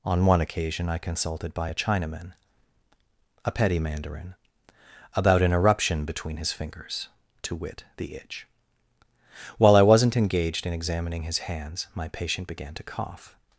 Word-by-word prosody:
On 90 -1 +1
one 90 -3 +6
occasion 80 +2 -4
I 85 - -2
consulted 85 -2 -5
by 80 -2 -4
a 80 - -6
Chinaman, 90 -4 -3 1.1
a - - 0
petty 95 -7 +1
mandarin, 75 +3 -7 0.8
about 95 -1 +5
an 90 -1 +4
eruption 90 -4 +3
between 80 0 -7
his 80 -1 -2
fingers, - - -8 0.3
to - - -5
wit, - - -11
the - - -9
itch. - - -12 1.1
While 105 -2 +9
I 100 - +10
wasn't 110 +4 +7
engaged 90 -7 0
in 90 - -3
examining 85 0 -4
his 80 +1 -1
hands 80 +1 -7
my 85 -6 -7
patient 85 +2 -5
began 85 -2 -11
to - - -10
cough. - - -10
85 Hz, 150 wpm, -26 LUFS, 80-95 Hz, 1.1 s, I